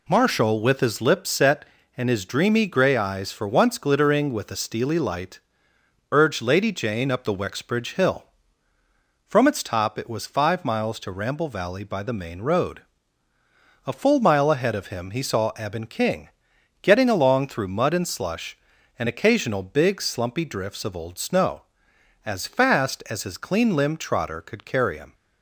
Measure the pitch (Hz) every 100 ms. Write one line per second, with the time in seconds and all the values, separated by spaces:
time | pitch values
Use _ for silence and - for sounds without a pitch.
0 | - 196 254 - 113 110 117 135 123 101
1 | 120 180 - - 135 147 - _ _ -
2 | 123 117 92 127 196 220 202 131 135 127
3 | 98 95 98 - 101 135 240 - 147 139
4 | 147 147 147 110 95 98 - 113 131 165
5 | 120 87 92 - _ _ _ _ _ _
6 | _ 135 156 - 117 160 226 185 113 107
7 | 135 127 - 95 98 - - 120 120 -
8 | 180 - _ _ _ _ _ _ _ _
9 | _ _ _ 196 277 285 - 113 107 -
10 | - 110 - - 151 180 127 110 110 110
11 | - 90 110 151 160 101 90 92 101 98
12 | 98 113 85 87 120 175 95 - _ _
13 | _ _ _ _ _ _ _ _ - -
14 | 277 294 202 147 143 143 123 104 - 92
15 | 92 117 135 120 110 - 107 113 110 -
16 | 240 80 - _ _ _ _ _ - 208
17 | 247 202 131 131 139 - 95 98 135 175
18 | 175 - 90 85 - - _ _ _ -
19 | 120 - 208 233 - 101 92 143 175 196
20 | - - 120 165 160 101 95 - 110 90
21 | 82 90 - 185 156 71 _ _ _ _
22 | _ _ - 95 - - 262 175 135 -
23 | - 113 101 90 - 196 240 156 143 156
24 | - 104 80 80 - 110 - 131 117 76
25 | 69 _ _ _